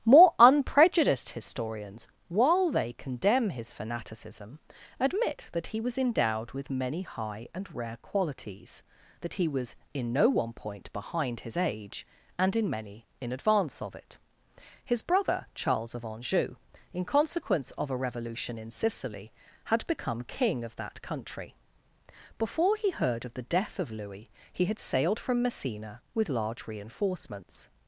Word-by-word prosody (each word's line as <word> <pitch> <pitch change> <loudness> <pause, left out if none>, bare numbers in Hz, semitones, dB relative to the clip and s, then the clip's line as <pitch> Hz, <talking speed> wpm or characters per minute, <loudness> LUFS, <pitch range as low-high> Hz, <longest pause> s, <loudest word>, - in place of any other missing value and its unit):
More 315 +10 +12
unprejudiced 285 - +8
historians, 110 -1 -2 0.2
while 320 - +4
they 120 - 0
condemn 200 - +1
his 115 -4 -2
fanaticism, 110 +1 -4 0.4
admit 370 - 0
that 170 -1 -3
he 220 - -4
was 245 +1 -1
endowed 120 - +1
with 135 +1 -7
many 130 +7 -2
high 110 - -7
and 190 +3 -7
rare 115 -5 -7
qualities; 145 - -3 0.4
that 170 - -5
he 180 -4 0
was 130 -4 -2 0.2
in 120 -4 -3
no 205 - +5
one 115 - 0
point 100 -4 -10
behind 120 +3 -3
his 115 - -5
age, 110 - -3 0.3
and 190 +2 +3
in 225 -3 +1
many 110 +1 -7
in 125 -1 -5
advance 205 +9 +2
of - - -6
it. - - -13 0.7
His 240 -2 +1
brother, 380 - +1
Charles 115 +1 -1
of 120 -1 -8
Anjou, 115 +3 -1 0.4
in 180 - -2
consequence 290 - +1
of 145 - -5
a 130 - -1
revolution 120 -2 -4
in 110 0 -10
Sicily, 115 - 0 0.3
had 225 0 +1
become 120 - -3
king 175 - -1
of 115 0 -10
that - - -7
country. - - -8 0.8
Before 330 - +2
he 420 -2 +1
heard 120 - -1
of 120 - -9
the 125 - -7
death 180 - -1
of 155 - -5
Louis, 105 0 -10 0.2
he 180 - +1
had 215 +4 -1
sailed 165 +12 +2
from 245 -1 0
Messina 110 - -2
with 220 -5 +1
large 115 -3 -3
reinforcements. 110 - -3
130 Hz, 150 wpm, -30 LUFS, -, 0.8 s, More